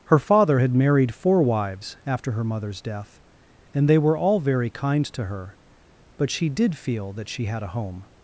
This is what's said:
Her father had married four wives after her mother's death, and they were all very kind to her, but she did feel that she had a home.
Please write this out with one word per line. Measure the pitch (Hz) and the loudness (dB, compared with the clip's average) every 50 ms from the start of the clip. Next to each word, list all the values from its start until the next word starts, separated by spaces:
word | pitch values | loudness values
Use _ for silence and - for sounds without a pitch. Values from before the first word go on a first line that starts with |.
| _ | _
Her | - 165 147 | 4 2 2
father | - - 202 214 208 156 143 | 4 4 4 4 6 4 4
had | 127 127 131 123 | 2 2 2 2
married | 127 135 143 143 139 131 117 - | 2 4 4 4 4 2 0 -2
four | - - 180 190 185 | -2 0 2 2 4
wives | 151 120 113 107 104 98 95 95 104 - - - _ | 4 2 2 0 -2 -4 -8 -10 -14 -18 -18 -12 _
after | 143 131 120 - 131 | -6 -6 -4 -4 -6
her | 110 110 113 | -4 -4 -4
mother's | 113 110 110 104 104 101 - | -4 -4 -4 -6 -8 -10 -10
death, | - 117 107 104 101 - _ - - _ _ _ _ _ _ _ _ - - | -10 -10 -10 -10 -12 -14 _ -20 -20 _ _ _ _ _ _ _ _ -6 0
and | 143 143 | 2 4
they | 143 156 | 4 4
were | 160 147 151 160 | 4 4 2 0
all | 156 165 190 214 196 | 2 2 0 0 2
very | 147 139 131 127 120 117 | 0 0 0 0 -2 -2
kind | - - - 139 143 147 143 | -4 -4 -2 -2 0 0 -2
to | - - - 113 | -4 -6 -8 -6
her, | 92 101 95 92 98 - _ _ _ - _ _ _ _ _ - - - | -6 -6 -10 -10 -14 -18 _ _ _ -20 _ _ _ _ _ -20 -20 -4
but | - 143 135 | -4 -4 -4
she | - - 170 156 | -2 -4 -4 -2
did | 135 196 233 226 156 | 0 0 0 0 -2
feel | - - - 120 107 98 98 98 | -4 -6 -6 -6 -6 -6 -10 -10
that | 110 107 - | -12 -12 -10
she | - - 117 | -8 -6 -6
had | 101 113 113 | -4 -4 -6
a | 104 | -8
home. | 90 90 120 107 92 90 92 98 - - _ | -6 -6 -6 -6 -6 -10 -12 -16 -18 -20 _